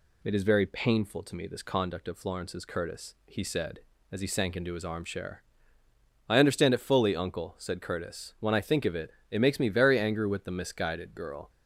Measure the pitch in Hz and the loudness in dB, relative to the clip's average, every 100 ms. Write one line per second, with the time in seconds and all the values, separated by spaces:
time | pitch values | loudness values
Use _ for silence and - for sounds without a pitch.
0 | _ _ 110 101 98 104 95 - 120 113 | _ _ -2 0 4 4 2 0 2 2
1 | 101 82 - 87 87 87 - 98 92 82 | 0 -8 -10 -10 -10 -10 -4 -2 -2 -4
2 | - 85 98 92 90 92 - - 85 - | -10 -8 -6 -6 -6 -10 -6 -4 -4 -8
3 | - _ _ - 95 90 80 - _ _ | -16 _ _ -8 -4 -4 -4 -10 _ _
4 | _ 98 95 - 92 90 87 85 85 82 | _ -8 -4 -2 -2 -2 -6 -6 -6 -8
5 | 85 - 95 98 _ _ _ _ _ _ | -8 -8 -10 -14 _ _ _ _ _ _
6 | _ _ - 117 143 - 143 123 - 135 | _ _ 2 6 6 6 4 4 4 4
7 | 107 82 90 87 82 - - 90 - 87 | 6 2 -2 -4 -10 -10 -8 -8 -4 -6
8 | 85 - - _ 107 107 - 156 110 85 | -6 -14 -18 _ 0 0 2 2 2 -2
9 | 78 _ _ 107 131 - 123 98 135 127 | -8 _ _ 2 2 2 0 4 4 4
10 | 107 107 104 98 - 90 87 - 87 82 | 2 0 -2 -2 -4 -6 -6 -4 -4 -4
11 | 82 - 80 71 - _ | -10 -10 -10 -10 -14 _